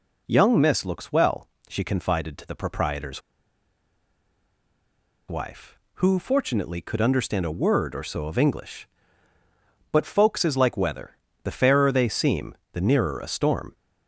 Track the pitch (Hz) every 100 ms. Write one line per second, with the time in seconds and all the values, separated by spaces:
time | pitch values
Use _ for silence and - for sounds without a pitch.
0 | _ _ - 117 214 220 151 131 92 87
1 | - 156 139 - - _ _ - 92 98
2 | - 82 78 73 - 78 92 - 78 73
3 | 71 65 _ _ _ _ _ _ _ _
4 | _ _ _ _ _ _ _ _ _ _
5 | _ _ - 82 - - - _ _ -
6 | 185 185 - 269 - 113 69 87 - 104
7 | 113 131 - 98 85 85 175 180 76 67
8 | - 87 76 90 147 - - - - _
9 | _ _ _ _ _ _ _ _ _ 151
10 | - - 214 - 170 131 127 - 87 67
11 | - _ _ _ 98 - 131 139 139 131
12 | 120 - 151 85 55 - _ 87 98 139
13 | 82 64 - - 147 107 - - _ _